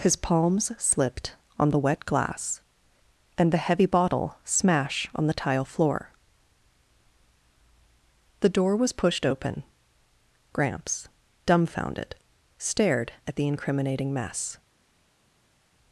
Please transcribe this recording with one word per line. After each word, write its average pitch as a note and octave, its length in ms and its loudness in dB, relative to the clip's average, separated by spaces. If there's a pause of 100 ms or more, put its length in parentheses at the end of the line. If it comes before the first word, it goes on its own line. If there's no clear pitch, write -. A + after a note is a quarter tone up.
His F#3 140 2
palms F3 640 2
slipped - 560 0 (240)
on D3 100 4
the C#3+ 80 2
wet C#3 280 0
glass, - 560 -4 (760)
and E3+ 140 6
the F3 60 2
heavy F3 280 2
bottle F3+ 580 0
smash - 720 0
on D3+ 140 0
the D3+ 60 0
tile C3+ 300 -2
floor. - 480 0 (2250)
The G3+ 100 4
door F#3+ 260 2
was B3+ 180 0
pushed - 340 0
open, C3+ 360 -4 (880)
Gramps, - 540 -4 (380)
dumbfounded, - 720 0 (420)
stared C3 560 0 (140)
at C#3+ 80 -10
the C#3+ 100 -2
incriminating C#3 680 -4
mess. - 460 -8 (1300)